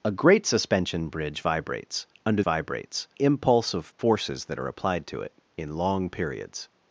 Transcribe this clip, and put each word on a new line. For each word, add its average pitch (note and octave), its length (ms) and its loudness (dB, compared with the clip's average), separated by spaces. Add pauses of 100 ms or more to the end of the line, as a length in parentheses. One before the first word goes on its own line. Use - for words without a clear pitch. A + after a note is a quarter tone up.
A A2 60 0
great E3+ 380 6
suspension F2+ 640 0
bridge D2+ 320 -6
vibrates, D#2 680 -4 (180)
under G#2+ 160 2
vibrates D#2+ 680 -2 (140)
impulse C3 540 4
of E2 240 -6
forces G#2+ 480 0
that D2+ 100 -6
are C2 100 -6
applied F2+ 380 -2
to - 160 -8
it, - 140 -12 (200)
in D#2 220 -8
long F#2 320 0
periods. B1+ 580 -8 (240)